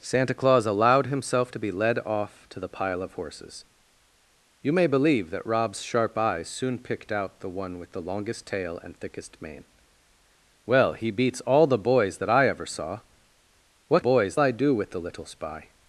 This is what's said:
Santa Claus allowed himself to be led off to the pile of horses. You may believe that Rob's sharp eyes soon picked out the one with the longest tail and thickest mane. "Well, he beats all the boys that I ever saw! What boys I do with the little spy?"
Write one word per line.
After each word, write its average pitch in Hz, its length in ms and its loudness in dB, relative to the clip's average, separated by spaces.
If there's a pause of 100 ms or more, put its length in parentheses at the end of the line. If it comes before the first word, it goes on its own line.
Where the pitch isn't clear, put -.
Santa 127 300 0
Claus 127 320 4
allowed 117 400 4
himself 127 480 -2
to 117 80 -12
be 104 140 -4
led 110 260 0
off 104 520 -6
to 95 100 -12
the 90 80 -8
pile 92 340 -4
of 90 120 -10
horses. - 500 -12 (960)
You 139 80 0
may 175 160 4
believe 135 440 2
that 95 140 -6
Rob's 113 380 -2
sharp 113 340 0
eyes 98 300 0
soon 127 320 -6
picked - 320 -8
out 101 300 -6
the 98 80 -10
one 90 300 -8
with 85 120 -16
the 95 100 -10
longest 101 460 -8
tail 90 340 -6
and - 160 -16
thickest - 440 -14
mane. 76 240 -14 (1000)
"Well, 110 280 4
he 110 180 -4
beats 120 300 0
all 143 260 6
the 131 120 2
boys 107 400 2
that 95 100 -4
I 127 180 4
ever 85 180 -2
saw! 85 360 -8 (880)
What 170 160 4
boys 120 420 2
I 135 140 4
do 135 200 2
with 104 180 -2
the 92 100 -6
little 82 240 -10
spy?" 78 460 -12 (180)